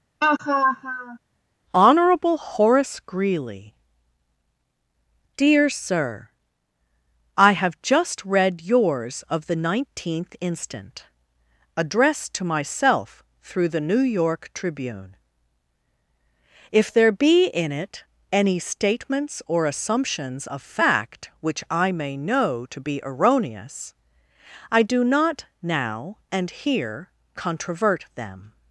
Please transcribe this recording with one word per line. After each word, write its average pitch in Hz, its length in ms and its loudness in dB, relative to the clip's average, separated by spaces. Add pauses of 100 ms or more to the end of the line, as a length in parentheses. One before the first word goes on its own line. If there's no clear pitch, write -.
(1700)
"Honorable 330 640 6
Horace 247 600 2
Greeley: 139 800 -6 (1600)
"Dear 294 320 4
Sir: 147 640 -4 (1080)
I 202 180 8
have 175 280 -2
just - 420 0
read 190 380 2
yours 165 680 0
of 160 200 -4
the 170 80 0
nineteenth 170 840 -4
instant, 156 640 -10 (720)
addressed 220 560 0
to 185 100 -6
myself 160 800 -2 (180)
through 175 280 -2
The 156 100 -4
New 185 220 0
York 175 520 -2
Tribune. 123 600 -8 (1500)
"If 208 220 2
there 226 200 6
be 330 340 4
in 165 260 -4
it 151 320 -10 (260)
any 190 300 2
statements 269 840 -4
or 165 200 0
assumptions 143 800 -4
of 135 180 -10
fact - 680 -2 (120)
which 156 280 -4
I 180 220 0
may 143 240 -6
know 147 500 -2
to - 140 -14
be 143 240 -6
erroneous, 135 880 -2 (800)
I 226 100 4
do 247 220 2
not 294 420 0 (160)
now 143 560 -4 (140)
and 185 180 -2
here 151 640 -6 (240)
controvert 175 680 -2 (100)
them. 98 380 -14 (160)